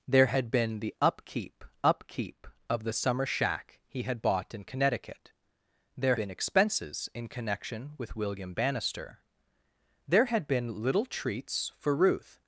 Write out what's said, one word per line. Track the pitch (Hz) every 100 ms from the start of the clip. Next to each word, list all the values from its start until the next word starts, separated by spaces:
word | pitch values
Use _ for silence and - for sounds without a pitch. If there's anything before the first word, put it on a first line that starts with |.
| -
There | 131 131
had | 135 120
been | 120 113 110
the | 110 -
upkeep | 156 - - - - _ - _
upkeep | 143 - - - 104 - - _ -
of | 120
the | 110
summer | - 135 127 135
shack | - 101 80 - - _
he | 131
had | 110 120
bought | 110 95 -
in | 104
Connecticut. | - 131 139 123 - - - _ _ _ _ _ _ -
There | 131
been | 113 101
expenses | 92 - 185 214 - 78 - -
in | - 117
connection | 120 113 101 - 110 143 147
with | 113 113
William | 104 98 92
Bannister. | 90 131 131 - - - 104 _ _ _ _ _ _ _ _ -
There | 185 254
had | 226 151
been | 127 120 101
little | 117 175
treats | 254 - 127 107 - - - _
for | 147
Ruth. | 143 185 101 - -